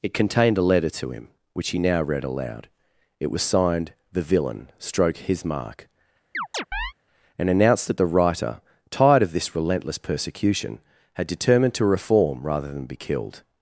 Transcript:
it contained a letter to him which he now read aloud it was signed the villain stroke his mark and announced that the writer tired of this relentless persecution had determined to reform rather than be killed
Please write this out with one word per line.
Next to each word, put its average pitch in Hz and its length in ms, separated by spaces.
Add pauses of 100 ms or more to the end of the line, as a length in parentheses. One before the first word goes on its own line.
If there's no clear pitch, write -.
it 101 120
contained 113 420
a 92 60
letter 90 260
to 65 220
him 57 160 (260)
which 87 160
he 92 100
now 87 240
read 71 220
aloud 64 460 (500)
it 76 100
was - 120
signed 85 500 (220)
the 92 80
villain 71 560
stroke 85 400
his - 260
mark 67 460 (1500)
and 90 100
announced 104 380
that 90 100
the 87 180
writer 85 460 (320)
tired 135 320
of 87 80
this - 240
relentless 82 420
persecution - 840 (320)
had 90 140
determined 123 480
to 113 100
reform 92 580
rather 73 240
than 69 200
be 65 100
killed 55 460 (180)